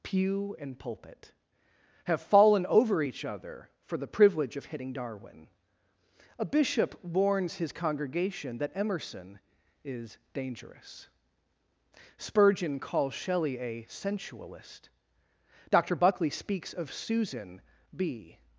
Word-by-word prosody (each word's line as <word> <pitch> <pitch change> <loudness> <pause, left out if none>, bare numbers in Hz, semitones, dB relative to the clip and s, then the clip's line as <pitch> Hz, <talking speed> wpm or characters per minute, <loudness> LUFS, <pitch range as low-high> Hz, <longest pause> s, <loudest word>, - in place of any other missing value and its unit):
Pew 195 +1 -1
and 135 -3 -9
pulpit 120 -5 -12 0.7
have - - 0
fallen 205 -2 +7
over 215 -6 +5
each 140 -3 -4
other - - -10
for - - -5
the - - -7
privilege 160 - +5
of 140 - -7
hitting 130 -4 -8
Darwin; 115 - -10 0.9
a - - -2
Bishop 290 -7 +1
warns 190 0 +1
his 165 -3 -4
congregation 150 -2 -3
that 145 - -3
Emerson 155 - -5 0.4
is 120 -5 -9
"dangerous"; 130 -5 -10 1.1
Spurgeon 195 -9 +3
calls 135 0 -1
Shelley 165 -8 -1
a 115 -2 -7
sensualist; 200 0 -9 0.8
Doctor - - +4
Buckley 180 -3 +4
speaks 195 +4 -5
of 165 -6 -7
Susan 125 - -4 0.3
B. 160 - -6
165 Hz, 110 wpm, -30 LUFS, 130-195 Hz, 1.1 s, fallen